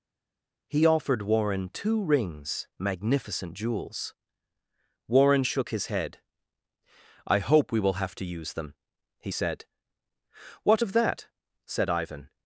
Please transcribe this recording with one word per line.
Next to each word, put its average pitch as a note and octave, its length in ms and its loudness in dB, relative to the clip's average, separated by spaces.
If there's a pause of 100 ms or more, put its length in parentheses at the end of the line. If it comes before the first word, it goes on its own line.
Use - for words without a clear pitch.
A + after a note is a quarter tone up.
(680)
He D#3 180 2
offered D3 360 2
Warren G2+ 480 0
two A3 340 -2
rings, F#2+ 640 -2 (100)
magnificent G2 760 -2
jewels. G#2 600 -6 (920)
Warren C#3 360 6
shook - 260 -2
his G#2+ 160 -4
head. F2 340 -4 (1040)
"I G2+ 140 2
hope C3+ 320 4
we A2+ 80 2
will F#2+ 140 2
have F#2+ 220 -4
to - 80 -6
use E2+ 300 -8
them," D#2 220 -8 (440)
he F#2 120 -8
said. F2 340 -4 (1000)
"What G#3+ 200 4
of G3+ 120 0
that?" A3+ 360 0 (380)
said G2 220 -2
Ivan. D#2+ 440 -4 (140)